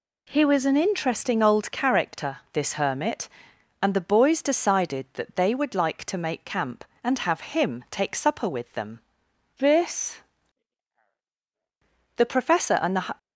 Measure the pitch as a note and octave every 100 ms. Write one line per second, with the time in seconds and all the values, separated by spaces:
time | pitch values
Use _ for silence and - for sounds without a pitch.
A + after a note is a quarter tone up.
0 | _ _ _ C#4+ D4 C#4+ C4+ C#4 F#4 G4
1 | C4+ A#3 - A3+ G#3+ G#3+ - - C#4 G3+
2 | - - C#3 C#3 _ D#3 C#3 - C#3+ C3+
3 | F3+ - - - - _ _ _ G3+ G3
4 | E3 G#3 C#4 E4 - - G#3 G3 F3 C3+
5 | C3+ - - - F#3 B3+ C#4+ F#3+ D#3+ -
6 | - F#3 E3 D#3+ - G3+ C#3 A#2+ - _
7 | A#3+ C4 F3+ D#3+ - D#4+ A3 A#2+ - -
8 | G3 - G3 - F#3+ C3 B2 - G#2+ A2+
9 | _ _ _ _ _ _ C#4 D#4 E4+ -
10 | - - _ _ _ _ _ _ _ _
11 | G#2 _ _ _ _ _ _ _ _ _
12 | _ - A#3+ B3+ B3 F4 - F#3+ E3+ F#3+
13 | F3+ - _